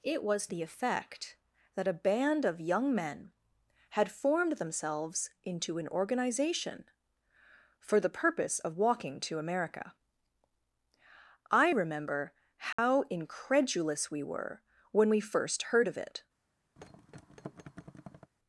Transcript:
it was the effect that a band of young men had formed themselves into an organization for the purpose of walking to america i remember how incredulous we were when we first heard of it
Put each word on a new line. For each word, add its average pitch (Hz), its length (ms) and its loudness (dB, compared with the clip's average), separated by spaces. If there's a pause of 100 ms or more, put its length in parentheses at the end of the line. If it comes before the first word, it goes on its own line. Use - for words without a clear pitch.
it 311 200 -2
was 208 240 0
the 170 160 -6
effect - 760 -6 (380)
that 190 120 0
a 185 60 0
band 254 500 2
of 170 160 0
young 202 340 2
men 165 380 -4 (580)
had 208 220 2
formed 320 420 2
themselves 160 760 -4 (140)
into 170 340 -4
an 160 100 -4
organization 247 960 -2 (960)
for 214 200 4
the 180 100 2
purpose - 500 0
of 160 160 -4
walking 226 460 0
to 160 160 -6
america 170 560 -4 (1600)
i 277 200 6
remember 151 680 0 (240)
how 254 460 2
incredulous 170 1040 0
we 147 140 -4
were - 380 -8 (280)
when 214 200 6
we 214 100 4
first 175 440 -2
heard 233 240 4
of 160 100 -4
it - 260 -10 (2250)